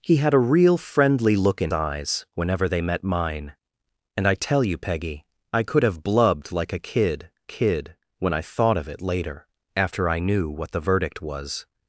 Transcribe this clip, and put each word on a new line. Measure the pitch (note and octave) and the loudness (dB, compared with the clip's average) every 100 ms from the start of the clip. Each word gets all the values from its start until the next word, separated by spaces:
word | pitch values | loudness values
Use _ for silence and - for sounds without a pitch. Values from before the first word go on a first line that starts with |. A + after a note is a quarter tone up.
He | - D#3 | 2 2
had | D3+ | 4
a | C#3 A#2+ | 4 4
real | D#3+ F3+ F3 | 6 6 4
friendly | - - C#3 C3+ A2 | 0 2 4 4 4
look | G#2 G2 F#2+ | 4 2 2
in | E2+ | -2
eyes | E2 D#2 D2 D2 - - | -2 -2 -4 -6 -8 -8
whenever | - E2+ F#2 F#2 | -4 -2 0 0
they | F2 | 0
met | F2 F2 | -2 -2
mine; | F#2+ F2 E2 D2+ D2 - _ _ _ _ _ | -2 -2 -2 -6 -12 -18 _ _ _ _ _
and | - G2 | -2 0
I | |
tell | F#2+ - C#3+ | 0 0 0
you, | A2+ E2 | 0 -2
Peggy, | - E2 E2 D2+ _ _ _ | -4 -6 -6 -10 _ _ _
I | A2+ | -4
could | A2+ D3+ | 0 0
have | A#2+ E2 | 0 -2
blubbed | G2 G#2+ A2+ D2+ - | 0 4 4 2 -4
like | E2+ E2+ | -6 -4
a | F2 - | -8 -4
kid | B2 G2 D2+ - _ - | 0 0 -2 -10 _ -20
kid | - A2+ E2 D2 - _ _ | -2 0 0 -6 -20 _ _
when | F#2 | -2
I | D#2 | -2
thought | - - A2+ G2 | -4 0 2 2
of | D2+ | -4
it | - | -6
later, | F#2 F2+ F2 C#2+ _ _ _ | -4 -2 -4 -10 _ _ _
after | - F#2+ - F2 | -2 -2 0 -2
I | E2 | 0
knew | F2+ G2+ D#2+ | 0 0 -2
what | D2+ D#2+ | -6 -6
the | F2 | -4
verdict | D#2+ F#2 D#2+ - | 0 0 0 -6
was. | D#2 C#2+ C#2+ - - _ | -8 -8 -8 -12 -14 _